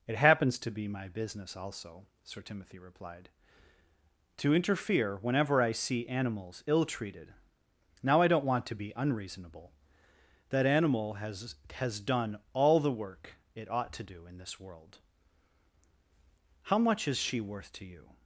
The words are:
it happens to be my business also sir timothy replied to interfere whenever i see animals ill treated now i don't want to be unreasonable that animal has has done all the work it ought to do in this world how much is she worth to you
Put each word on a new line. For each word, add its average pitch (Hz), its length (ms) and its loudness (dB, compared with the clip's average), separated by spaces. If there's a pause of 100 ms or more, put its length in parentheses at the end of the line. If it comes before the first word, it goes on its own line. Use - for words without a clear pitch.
it 110 100 -4
happens 147 420 6
to 113 120 -6
be 104 160 -6
my 98 200 -8
business 101 480 -6
also 95 520 -12 (160)
sir - 180 -14
timothy 101 380 -12
replied 90 500 -14 (1080)
to 143 180 2
interfere 170 640 0
whenever 131 440 2
i 117 120 2
see 120 340 -4
animals 113 580 -4
ill 156 200 4
treated 90 500 -10 (680)
now 139 180 6
i 175 80 6
don't 160 180 4
want 127 200 0
to 113 100 -6
be 104 200 -10
unreasonable 92 800 -4 (760)
that 135 160 4
animal 135 500 4
has 107 380 -8 (220)
has 117 240 -4
done 110 400 0 (140)
all 147 260 6
the 147 120 2
work 104 440 -8 (180)
it 107 160 -12
ought 120 240 -2
to 110 100 -10
do 90 220 -14
in 90 140 -16
this 92 200 -14
world 87 420 -18 (1600)
how 208 160 2
much 226 280 2
is 135 120 -2
she - 200 -2
worth 101 340 -8
to - 120 -16
you 80 300 -18 (100)